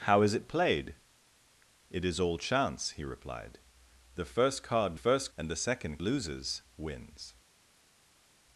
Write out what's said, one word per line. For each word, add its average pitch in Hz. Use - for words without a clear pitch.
How 104
is 104
it -
played?" 147
"It 90
is 90
all 87
chance," 127
he 80
replied; 62
"the 87
first 131
card 98
first, 131
and 80
the 80
second 85
loses 87
wins." 73